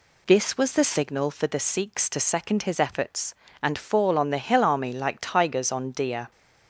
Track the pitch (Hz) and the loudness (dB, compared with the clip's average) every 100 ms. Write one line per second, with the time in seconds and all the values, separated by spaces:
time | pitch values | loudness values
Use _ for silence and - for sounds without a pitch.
0 | _ _ - 196 - - 262 - 294 - | _ _ 4 4 4 -2 0 2 2 0
1 | 143 139 143 - 151 143 - - 202 - | -2 -2 -4 -2 -2 -2 -2 -4 -4 -4
2 | - 143 - 170 - 214 190 165 147 - | -4 -2 -2 -2 0 -2 0 -2 -2 -2
3 | - - - - - - 147 147 - 214 | -6 -6 -10 -12 -20 -4 -4 -4 0 2
4 | 202 156 147 139 - 254 190 139 131 123 | 4 2 0 -2 2 4 4 2 -2 -2
5 | 135 - - 180 170 127 123 131 131 127 | -4 -4 -2 2 2 0 -2 -4 -6 -4
6 | 135 117 120 _ _ _ | -2 -2 -8 _ _ _